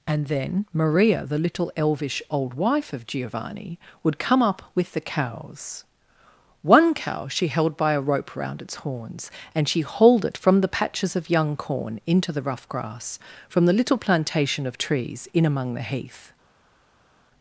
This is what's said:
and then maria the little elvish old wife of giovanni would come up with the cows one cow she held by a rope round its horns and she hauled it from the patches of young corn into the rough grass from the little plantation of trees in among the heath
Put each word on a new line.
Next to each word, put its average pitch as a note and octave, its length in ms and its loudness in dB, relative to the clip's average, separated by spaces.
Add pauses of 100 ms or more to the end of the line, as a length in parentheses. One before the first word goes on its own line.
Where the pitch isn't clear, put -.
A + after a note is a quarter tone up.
and D3+ 200 0
then D3 460 -2
maria D#3+ 520 2
the C#3+ 120 -2
little E3+ 400 -2
elvish D3+ 520 -2
old C3 260 -2
wife A#3+ 380 -2
of A#2 120 -10
giovanni B2 760 -8 (240)
would D#3 160 0
come C4 220 2
up G#3+ 340 -2
with F3+ 180 -2
the D#3+ 80 -4
cows - 840 -8 (800)
one D4 300 8
cow - 340 -6
she D#3+ 200 -4
held D#3 280 0
by D#3 180 0
a C#3+ 80 0
rope C#3 340 -2
round C3+ 260 -8
its - 140 -12
horns - 560 -10 (240)
and D3+ 120 2
she E3 140 -2
hauled A3 440 6
it - 120 -4
from F#3+ 240 4
the F#3+ 60 2
patches - 480 -4
of E3+ 140 -4
young D#3 280 2
corn B2 480 -6
into F3 260 2
the C#3+ 120 -4
rough C3 260 -6
grass A#2 480 -8 (320)
from F3 160 4
the F3 80 6
little B3 240 2
plantation D3+ 680 0
of B2 100 -8
trees - 560 -4
in E3 120 4
among C3+ 280 -2
the B2 100 -6
heath B2 480 -10 (1080)